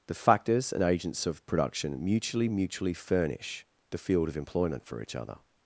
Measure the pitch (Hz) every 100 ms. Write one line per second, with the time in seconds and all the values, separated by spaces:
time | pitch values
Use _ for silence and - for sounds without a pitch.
0 | - - - 107 - 117 127 - 87 90
1 | 85 - 87 78 - 85 69 - 76 67
2 | 87 110 - 117 117 101 92 - 95 85
3 | - 92 80 - - - - _ _ 85
4 | - 90 80 76 71 87 87 65 - 58
5 | 57 64 57 52 _ _